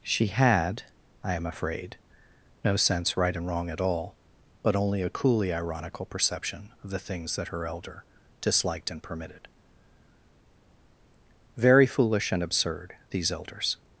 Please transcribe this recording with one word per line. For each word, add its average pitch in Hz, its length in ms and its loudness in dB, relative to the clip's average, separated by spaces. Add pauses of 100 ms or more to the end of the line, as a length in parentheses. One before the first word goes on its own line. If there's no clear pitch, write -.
She - 260 0
had, 101 560 2 (400)
I 92 120 -2
am 85 100 -4
afraid, 85 520 -6 (640)
no 101 120 2
sense 87 400 0
right 90 200 2
and 85 120 -4
wrong 87 220 -2
at 80 120 -4
all, 90 360 -2 (460)
but 104 120 4
only 101 260 2
a 90 80 0
coolly 107 440 2
ironical 85 520 -6
perception - 680 -6 (120)
of 101 60 -12
the 98 100 -4
things 87 360 -6
that 85 140 -6
her 85 160 -6
elder 82 400 -10 (360)
disliked 87 500 0
and 80 100 -10
permitted. - 460 -10 (2000)
Very 127 300 10
foolish 110 460 2
and 90 100 2
absurd, 85 540 -4 (160)
these 90 200 -2
elders. - 460 -6 (240)